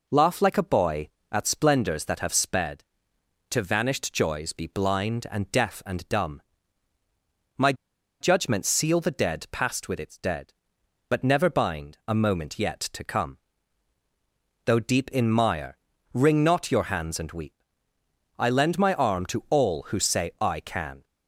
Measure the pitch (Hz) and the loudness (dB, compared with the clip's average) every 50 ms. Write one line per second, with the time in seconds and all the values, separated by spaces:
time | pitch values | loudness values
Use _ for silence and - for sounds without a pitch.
0 | _ _ 131 143 151 175 175 - 196 190 - - 175 _ 143 107 90 82 76 76 | _ _ 2 4 4 4 2 2 0 2 2 2 0 _ 2 4 4 2 0 -4
1 | 78 - _ _ _ _ - 107 - - - _ 151 147 143 135 107 92 80 76 | -6 -8 _ _ _ _ -6 -4 -2 -2 -2 _ 4 4 4 4 2 0 -2 -4
2 | - - 90 - 95 85 - - - _ - 95 85 76 73 - _ _ _ _ | -4 -4 -4 -4 -4 -2 0 -2 -2 _ -2 -2 -2 -2 -8 -12 _ _ _ _
3 | _ _ _ _ _ _ _ _ _ _ - 123 101 90 110 104 117 131 135 - | _ _ _ _ _ _ _ _ _ _ -2 -2 0 2 0 0 2 0 -2 -4
4 | - - - - 104 82 78 76 78 - - - 80 80 _ 101 98 98 98 95 | -6 -6 0 0 0 0 0 -4 -8 -10 -8 -8 -10 -6 _ 0 0 2 2 2
5 | 98 110 117 117 - - - 104 98 - - 123 117 98 - - - 101 92 85 | 0 -2 -4 -4 -6 -6 -6 -6 -4 0 0 0 0 0 -4 -12 -8 -6 -6 -6
6 | - _ - 104 92 78 71 67 _ _ _ _ _ _ _ _ _ _ _ _ | -4 _ -2 -2 -2 -2 -6 -12 _ _ _ _ _ _ _ _ _ _ _ _
7 | _ _ _ _ _ _ _ _ _ _ _ - 135 139 135 - _ _ _ _ | _ _ _ _ _ _ _ _ _ _ _ 0 2 2 2 -2 _ _ _ _
8 | _ _ _ _ - - 175 190 - - 113 95 - - - - - 156 165 170 | _ _ _ _ 2 2 2 2 2 0 -2 -2 0 -2 -2 0 2 2 0 2
9 | 165 180 147 - 113 87 80 78 - - - - 131 120 - - - - 95 80 | 0 -2 0 0 0 0 0 -4 -10 -12 -4 -4 -4 -2 -4 -6 -6 -6 -6 -6
10 | 76 _ - _ - 95 85 71 65 _ _ _ _ _ _ _ _ _ _ _ | -6 _ -14 _ -4 -4 -4 -4 -6 _ _ _ _ _ _ _ _ _ _ _
11 | _ _ 123 117 - 131 139 143 180 170 - 139 120 95 80 76 73 73 76 _ | _ _ -2 0 2 2 2 4 2 2 2 0 0 0 -2 -6 -10 -14 -18 _
12 | _ - 107 110 107 107 98 85 78 69 - - 104 87 - _ - - - - | _ -2 0 2 4 2 2 0 -2 -8 -4 -2 -2 -2 -2 _ -10 -10 -8 -10
13 | - - - 107 87 69 65 _ _ _ _ _ _ _ _ _ _ _ _ _ | -12 -4 -2 -2 -2 -4 -8 _ _ _ _ _ _ _ _ _ _ _ _ _
14 | _ _ _ _ _ _ _ _ _ _ _ _ _ - 117 117 107 - 127 135 | _ _ _ _ _ _ _ _ _ _ _ _ _ 2 2 2 2 2 0 0
15 | 131 - - 135 117 113 110 117 117 107 90 78 69 65 - _ _ _ _ _ | 0 0 -2 0 2 2 4 4 4 2 0 -2 -6 -12 -14 _ _ _ _ _
16 | _ _ - 123 131 156 151 151 151 160 175 170 - - 131 110 90 - 101 87 | _ _ 0 2 4 4 4 4 4 4 2 2 0 0 0 0 0 0 -4 -4
17 | 80 80 80 - 82 80 - 82 78 69 _ _ _ _ _ _ _ _ _ _ | -4 -6 -6 -6 -8 -8 -8 -10 -10 -12 _ _ _ _ _ _ _ _ _ _
18 | _ _ _ _ _ _ _ - 117 120 127 131 143 160 175 170 202 190 185 - | _ _ _ _ _ _ _ -2 0 2 2 2 2 2 2 2 2 2 2 2
19 | 135 110 95 87 90 - - - - _ 156 147 131 101 82 71 - - - 95 | 2 2 2 0 -2 -4 -4 -6 -2 _ 2 2 4 2 0 -4 -4 -4 -4 -2
20 | - - - 101 87 85 _ _ 107 95 85 80 _ - - 92 80 69 67 69 | -2 0 0 -2 -2 -4 _ _ -2 -2 -2 -4 _ -8 -6 -6 -6 -6 -10 -14
21 | _ _ _ _ _ | _ _ _ _ _